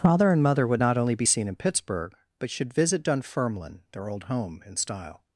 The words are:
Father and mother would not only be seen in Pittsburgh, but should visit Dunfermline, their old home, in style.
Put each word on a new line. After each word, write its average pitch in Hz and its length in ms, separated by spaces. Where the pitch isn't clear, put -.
Father 180 300
and 160 100
mother 143 240
would 117 160
not 123 180
only 120 180
be 117 100
seen 110 240
in 95 80
Pittsburgh, 92 580
but 127 120
should 127 200
visit 165 300
Dunfermline, 120 800
their 101 180
old 101 140
home, 98 420
in 95 100
style. 90 460